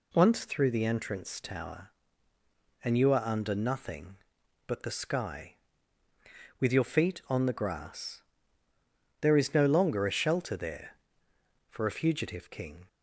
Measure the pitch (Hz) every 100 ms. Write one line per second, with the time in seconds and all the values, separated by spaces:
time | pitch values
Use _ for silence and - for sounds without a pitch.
0 | _ 170 196 226 - - 135 117 113 113
1 | - 98 90 - - 92 82 82 95 _
2 | _ _ _ _ _ _ _ _ 123 120
3 | 135 135 110 110 107 101 113 135 - 78
4 | 82 98 _ _ _ _ - 120 - -
5 | - 131 104 71 - _ _ _ _ _
6 | _ _ - - - _ 127 131 123 -
7 | 175 - - 131 131 120 101 80 80 -
8 | - - _ _ _ _ _ _ _ _
9 | _ _ 151 151 131 151 143 156 190 107
10 | 101 - 156 175 - 95 82 78 - _
11 | _ _ _ _ _ _ _ - 107 -
12 | 160 151 - 92 - - 82 82 90 _